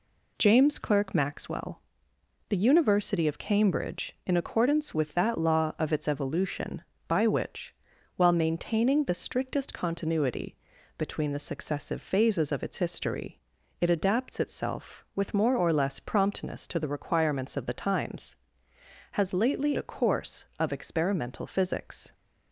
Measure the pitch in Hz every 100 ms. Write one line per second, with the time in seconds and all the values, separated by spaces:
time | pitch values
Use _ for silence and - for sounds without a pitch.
0 | _ _ _ _ 202 233 285 - - 202
1 | 208 160 143 - - - - 170 _ _
2 | _ _ _ _ _ 180 214 311 247 208
3 | - 175 156 - - 208 214 - - -
4 | - _ - 175 - 220 247 302 - 156
5 | 156 - 214 226 160 160 156 - 156 151
6 | - 143 135 160 190 - - 147 _ _
7 | _ 170 226 139 - - - _ _ _
8 | _ - 175 170 160 165 - 220 240 285
9 | 277 180 - 247 262 285 - - 170 165
10 | 156 165 139 - - _ _ _ _ -
11 | 156 - 147 143 - - - 143 - 127
12 | - 190 226 180 147 139 - - 175 -
13 | 127 - - - _ _ _ _ 175 165
14 | 190 233 254 - - - 113 113 - -
15 | _ - 196 202 226 254 170 156 139 -
16 | - 214 196 - - - - 170 147 143
17 | - 165 160 139 127 - 127 - 196 185
18 | - - - - _ _ _ _ - -
19 | - - 190 180 240 277 294 277 - -
20 | 226 151 - - - _ 160 139 - -
21 | 175 190 123 - - - 185 - - -
22 | - _ _ _ _